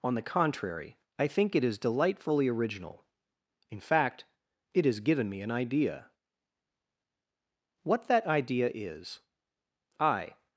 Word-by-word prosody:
On 125 0 0
the 115 - -4
contrary, 165 -3 -2 0.2
I 140 - +3
think 200 +8 +1
it - - +4
is 115 -4 0
delightfully 145 - +1
original. 115 -7 -4 0.7
In - - -12
fact - - +1 0.5
it 180 - +3
has 120 -6 +2
given 130 -4 +2
me 100 0 -8
an 110 +3 -6
idea. 125 +5 -1 1.7
What 225 +6 +1
that 235 -5 +4
idea 130 -5 +1
is 110 -2 -10 0.8
I - - 0
125 Hz, 125 wpm, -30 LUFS, 115-155 Hz, 1.7 s, it